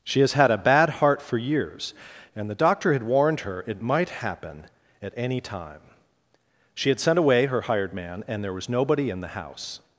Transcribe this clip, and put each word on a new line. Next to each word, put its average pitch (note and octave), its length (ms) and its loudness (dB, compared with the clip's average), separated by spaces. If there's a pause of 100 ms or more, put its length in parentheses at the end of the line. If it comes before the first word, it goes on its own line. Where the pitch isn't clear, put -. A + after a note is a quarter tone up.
She - 180 0
has C3+ 120 4
had C3+ 180 6
a G#2+ 60 4
bad C#3 320 6
heart C#3+ 320 2
for - 160 -4
years A#2 560 -4 (420)
and G#2 140 -6
the G#2+ 60 -6
doctor E3+ 380 2
had B2+ 100 0
warned C#3 380 2
her F#2 260 -8
it G2+ 140 -8
might D3 280 0
happen E2 560 -10 (360)
at G2+ 140 -10
any B2+ 260 -4
time. D#2+ 400 -12 (920)
She - 160 -2
had C3 100 2
sent E3 200 4
away C3+ 280 4
her B2+ 140 -2
hired G2 320 -2
man F2+ 340 -10
and G#2 160 -6
there G2 100 -4
was F#2 160 -8
nobody C3+ 400 0
in F#2 120 -6
the F2 60 -8
house. - 540 -12 (160)